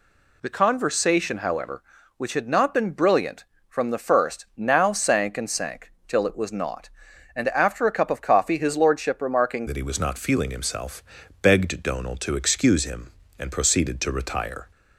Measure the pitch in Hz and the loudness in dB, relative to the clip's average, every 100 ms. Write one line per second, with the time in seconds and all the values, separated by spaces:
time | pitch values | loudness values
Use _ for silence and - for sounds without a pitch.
0 | _ _ _ _ 123 - 202 254 175 - | _ _ _ _ -12 2 2 2 -2 0
1 | 170 170 - 104 98 80 65 67 _ - | 2 2 0 -4 -2 -2 -4 -12 _ -20
2 | _ _ 127 147 117 196 277 269 214 139 | _ _ -4 -4 0 2 2 0 -2 2
3 | 180 175 82 - _ _ _ - 120 117 | 4 4 0 -10 _ _ _ -4 -2 -4
4 | - 139 78 - - - 110 143 196 208 | 4 4 4 -4 -18 -6 2 4 2 0
5 | - 110 101 110 113 - 85 62 - _ | 2 2 2 -4 -6 -6 -6 -8 -20 _
6 | - 117 101 120 104 104 82 - - - | -2 0 0 -4 -6 -4 -4 -6 -16 -20
7 | - - - 123 120 139 185 - 185 - | -20 -20 -12 -4 -2 2 0 2 -2 0
8 | 160 147 - 104 - 160 147 147 160 151 | -2 -2 4 4 4 -2 0 4 4 4
9 | - 131 135 127 123 120 117 67 67 - | -2 -4 -2 0 0 -2 -6 -6 -6 -4
10 | 76 64 - 131 67 62 - 53 65 - | -4 -4 -2 -2 -2 -6 -8 -8 -10 -14
11 | _ - - - 98 98 90 67 71 65 | _ -20 -20 2 4 4 2 -4 -4 -4
12 | 62 64 - 69 - - 131 85 69 58 | -6 -8 -4 -2 -2 2 4 4 0 -10
13 | 60 - _ - 67 - - - 64 62 | -14 -20 _ -12 -8 -2 0 2 0 -4
14 | 71 65 64 62 57 64 - _ _ | -4 -4 -6 -6 -6 -10 -16 _ _